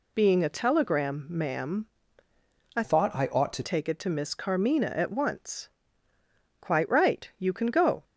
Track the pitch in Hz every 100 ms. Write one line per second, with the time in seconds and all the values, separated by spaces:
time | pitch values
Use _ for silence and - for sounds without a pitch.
0 | _ - 208 185 156 - 240 311 269 147
1 | 139 143 139 170 151 131 135 202 220 _
2 | _ _ _ _ _ _ _ - 220 156
3 | 208 - 139 127 143 - - 165 151 160
4 | 196 151 147 - - 185 214 311 175 -
5 | 151 214 285 - - - - _ _ _
6 | _ _ _ _ _ _ - 160 165 254
7 | 247 139 - _ 185 185 233 269 339 -
8 | _